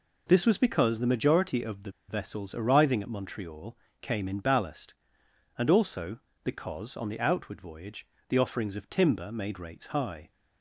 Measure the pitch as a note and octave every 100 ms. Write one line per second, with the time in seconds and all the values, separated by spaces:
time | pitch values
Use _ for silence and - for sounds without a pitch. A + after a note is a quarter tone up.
0 | _ _ - F3+ A#3 G3+ B3 - A#2 A2+
1 | A#2+ B2 C#3+ E3 F#3 B2 A2+ G2+ G2+ -
2 | - G#2+ - G#2+ G2 - A2+ C#3 D3+ A#2
3 | G2+ G#2+ G2 - F2 D#2 F#2 - _ _
4 | - A2 F#2+ G2 C3 C3 F2 - - _
5 | _ _ _ _ _ - B2 G3 G#3+ -
6 | E2+ A2+ _ _ - - - D#2 G#2 -
7 | A2 A2+ A#2+ F3+ - G#2+ E2+ D#2+ F#2+ -
8 | - _ _ B2+ A#2+ B2+ G#2+ G2 - -
9 | F3+ G2 F2+ A2+ G2+ G2 E2+ E2+ - D3
10 | A#2 D#2+ D#2+ _ _ _